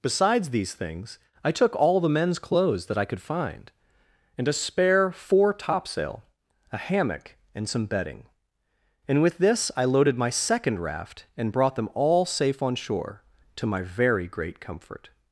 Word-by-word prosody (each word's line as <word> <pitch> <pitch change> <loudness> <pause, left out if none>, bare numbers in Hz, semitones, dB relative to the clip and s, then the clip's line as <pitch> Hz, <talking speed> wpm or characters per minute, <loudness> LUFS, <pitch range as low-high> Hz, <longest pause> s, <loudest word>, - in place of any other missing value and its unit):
Besides 195 -2 +2
these 105 -7 -2
things, 90 +5 -10 0.2
I 150 - +2
took 230 +8 +2
all 185 +2 +4
the 170 -3 +1
men's 170 +3 +1
clothes 175 - 0
that 105 - -4
I 100 - +1
could - - -8
find, - - -6 0.7
and 125 - -3
a 150 - +3
spare 185 +5 +3
fore 195 +2 +3
topsail, 205 - -4 0.5
a - - -6
hammock, - - -3 0.2
and 105 +1 -7
some 110 +1 -2
bedding; - - -5 0.8
and 145 +3 +3
with 170 0 +2
this 215 +6 +3
I 125 0 +1
loaded 135 +1 +4
my 120 -1 0
second 125 - 0
raft, 85 -3 -9
and 115 -2 -3
brought 130 +2 +2
them 110 -4 -4
all 170 +7 +4
safe 145 -6 -1
on 130 -2 0
shore, - - -6 0.3
to - - -5
my 95 -4 -2
very 95 0 0
great - - -8
comfort. - - -14
140 Hz, 170 wpm, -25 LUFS, 110-180 Hz, 0.8 s, all